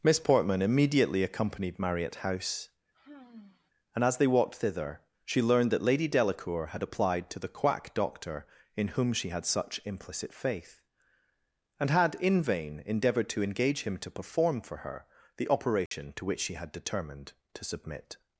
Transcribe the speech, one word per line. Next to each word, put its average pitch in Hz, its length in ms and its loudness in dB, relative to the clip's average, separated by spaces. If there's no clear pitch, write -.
Miss 156 160 6
Portman 95 440 4
immediately 123 580 4
accompanied 95 560 -2
Marriott 87 480 -2
house; - 440 -4
and 120 80 2
as 127 140 4
they 143 100 4
walked 127 280 4
thither, 85 480 -4
she 123 160 2
learned 120 280 6
that 107 120 2
Lady 139 240 2
Delacour 95 600 0
had - 140 -8
applied 90 480 0
to - 100 -12
the 92 100 -8
quack - 440 -2
doctor 80 540 -4
in 104 220 -2
whom 123 160 0
she 98 160 -4
had 87 160 -6
such - 400 -4
implicit - 480 -10
faith, - 500 -6
and 139 120 0
had 165 240 4
in 185 260 2
vain 80 460 -2
endeavoured 110 420 2
to 107 140 -2
engage 123 400 0
him 98 160 -4
to - 100 -10
perform 151 540 -2
for - 160 -12
her - 260 -10
the 120 120 -4
operation 90 640 0
to - 120 -10
which 92 160 -2
she 90 140 -6
had 80 180 -10
determined 73 600 -8
to - 100 -14
submit. - 540 -10